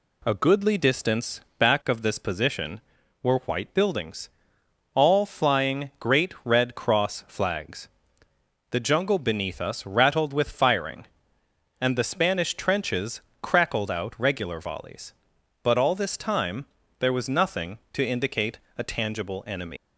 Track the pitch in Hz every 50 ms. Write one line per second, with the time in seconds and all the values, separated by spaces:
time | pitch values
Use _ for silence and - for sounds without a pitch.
0 | _ _ _ _ - 117 104 - - 156 196 202 196 214 214 190 139 131 123 -
1 | - 113 110 113 117 - - - _ _ _ _ 117 117 135 147 _ - 123 113
2 | 110 110 104 - - 110 92 92 120 139 - - 78 76 90 - _ _ _ _
3 | _ _ _ _ - 123 131 127 - - 80 87 107 - _ 190 202 202 156 107
4 | 80 80 92 - - - _ _ _ _ _ _ _ _ _ _ _ _ _ 131
5 | 139 160 190 202 208 - - - 160 147 139 135 135 135 135 139 143 139 _ _
6 | - 113 131 151 175 185 - - _ 120 117 120 123 120 - - - - 110 104
7 | 104 104 - - - - - - 98 90 82 78 76 - - - - _ _ _
8 | _ _ _ _ _ _ _ _ _ _ _ _ _ _ - 123 117 - 147 165
9 | 185 190 208 180 127 117 107 104 98 92 - - 90 92 113 - - 101 95 117
10 | 127 143 147 160 156 147 139 147 143 - - - 139 127 117 92 76 73 62 -
11 | - _ _ _ _ _ _ _ _ _ _ _ _ _ _ _ 127 127 127 123
12 | 117 - - 185 165 180 190 185 165 - - - - - 196 208 196 - - 90
13 | 98 117 - - _ _ _ _ - - - 175 170 - - 110 104 95 92 85
14 | 90 110 - - 117 139 143 135 107 87 85 80 78 85 80 - - 50 - -
15 | - - _ _ _ _ _ _ _ _ _ _ _ 120 120 120 127 151 185 190
16 | 202 190 - - - 220 208 165 101 87 92 123 143 _ _ _ _ _ _ _
17 | 127 127 127 127 117 - 131 160 190 185 - 95 82 87 104 - _ _ - -
18 | 135 117 127 120 127 127 - 113 107 113 - - _ _ _ - 113 - - -
19 | 113 107 107 110 101 92 95 95 - 107 101 90 87 85 76 - _ _ _